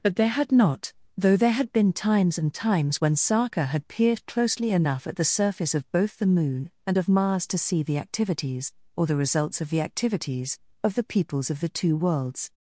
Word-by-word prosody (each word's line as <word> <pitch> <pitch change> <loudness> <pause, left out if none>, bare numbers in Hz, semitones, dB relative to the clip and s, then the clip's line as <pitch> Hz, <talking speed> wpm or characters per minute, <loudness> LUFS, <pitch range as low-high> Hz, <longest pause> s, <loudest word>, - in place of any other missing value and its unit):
But 205 -4 +2
there 220 +2 +3
had 285 +4 -1
not, 215 - +4 0.2
though 195 0 +4
there 235 +3 +4
had 235 0 -1
been 205 -5 +3
times 195 -4 +2
and 155 -2 -1
times 155 -8 0
when 155 -1 +2
Sarka 220 - +2
had 150 +2 -4
peered 230 0 +1
closely 235 -1 0
enough 145 -8 0
at - - -7
the 165 -4 +2
surface 195 -7 +1
of 145 -3 -4
both 200 +5 0
the 215 - -2
Moon 155 -5 +1 0.2
and 190 0 +1
of 190 0 0
Mars 195 -1 +2
to 185 - -2
see 175 -2 0
the 145 0 -2
activities, 145 -9 -4 0.2
or 170 -1 0
the 155 -2 0
results 150 +3 0
of 160 -1 -5
the 160 -1 +1
activities, 150 - -3 0.3
of 210 -3 0
the 240 - 0
peoples 160 - -2
of 145 - -4
the 170 - -2
two 160 -1 0
worlds. 150 -7 -2
175 Hz, 205 wpm, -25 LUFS, 150-210 Hz, 0.3 s, not